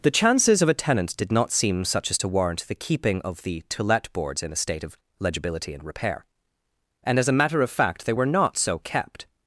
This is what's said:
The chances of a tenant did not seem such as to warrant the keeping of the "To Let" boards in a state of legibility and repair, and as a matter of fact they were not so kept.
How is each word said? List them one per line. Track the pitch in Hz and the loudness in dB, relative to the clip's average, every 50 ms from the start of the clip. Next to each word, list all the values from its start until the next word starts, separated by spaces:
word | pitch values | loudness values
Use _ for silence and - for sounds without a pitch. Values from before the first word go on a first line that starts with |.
| - | 2
The | 151 | 2
chances | - - 214 226 254 262 277 240 214 185 175 | 2 4 4 4 6 6 6 6 6 6 4
of | 156 | 2
a | 160 | 2
tenant | - - - 135 104 87 87 - | 0 0 0 2 2 0 -2 -4
did | - 107 95 | -6 -2 0
not | 110 113 120 - | 2 0 0 0
seem | - - - 104 92 90 92 | 0 0 0 0 0 0 -2
such | - - 95 - - | -2 -2 -2 -2 -2
as | - | -2
to | - - | -2 -2
warrant | 95 92 95 92 87 85 85 - - | 0 0 0 0 0 -2 -6 -8 -10
the | - | -10
keeping | _ - - 165 - - 110 95 92 | _ -4 -4 -4 0 0 0 0 0
of | - 92 87 - | -4 -6 -8 -6
the | - 98 85 80 - | -6 -6 -6 -6 -8
"To | _ - - 107 | _ -6 -4 2
Let" | 104 110 113 - - _ | 2 2 2 0 -4 _
boards | 92 78 71 71 - | -6 -4 -4 -6 -6
in | - 78 | -8 -6
a | 78 - | -6 -4
state | - - 82 80 | -4 -4 -4 -6
of | 85 76 - _ _ _ _ _ | -6 -10 -12 _ _ _ _ _
legibility | 98 90 80 87 73 87 82 80 - - 76 | -2 -2 -2 -2 -4 -4 -4 -4 -8 -8 -12
and | 69 76 | -10 -12
repair, | 78 - - - 104 76 - _ _ _ _ _ _ _ _ _ _ _ _ _ _ _ _ _ | -12 -10 -4 -4 -4 -4 -4 _ _ _ _ _ _ _ _ _ _ _ _ _ _ _ _ _
and | 123 123 127 | 0 2 2
as | 123 | 4
a | 135 131 | 4 4
matter | 135 147 151 160 156 | 4 2 2 2 0
of | 127 120 | 0 0
fact | - - 123 92 85 - - | 2 0 0 0 0 -4 -2
they | - | -2
were | 113 120 127 135 | 0 2 2 2
not | 156 196 180 - _ | 2 2 2 2 _
so | - - 110 87 82 | -2 -2 -2 -2 -4
kept. | _ - - 139 - - - - - _ _ _ _ | _ -4 -4 -4 -4 -4 -14 -20 -20 _ _ _ _